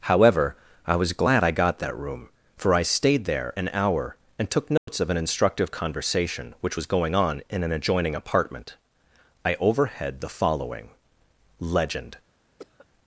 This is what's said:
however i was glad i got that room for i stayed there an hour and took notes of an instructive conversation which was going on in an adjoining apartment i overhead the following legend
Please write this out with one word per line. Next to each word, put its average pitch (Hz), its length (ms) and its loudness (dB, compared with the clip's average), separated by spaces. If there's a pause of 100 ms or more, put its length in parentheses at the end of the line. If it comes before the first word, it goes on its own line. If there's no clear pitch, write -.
however 90 500 6 (320)
i 85 80 4
was 87 180 2
glad 101 300 4
i 85 80 4
got 87 260 2
that - 200 -6
room 117 340 -10 (240)
for - 180 2
i 87 80 4
stayed 135 440 2
there 67 320 -2
an 92 160 -4
hour 87 420 0 (220)
and 110 120 -4
took - 200 -2
notes - 320 -2
of 82 80 0
an 87 80 0
instructive 87 540 0
conversation 82 880 -4
which - 160 -4
was 80 120 -6
going 85 280 0
on 85 340 0
in 92 140 -4
an 82 80 -2
adjoining 82 440 0
apartment - 600 -4 (720)
i 87 160 0
overhead 98 580 0
the 62 100 -8
following 64 600 -2 (720)
legend 82 560 -4 (920)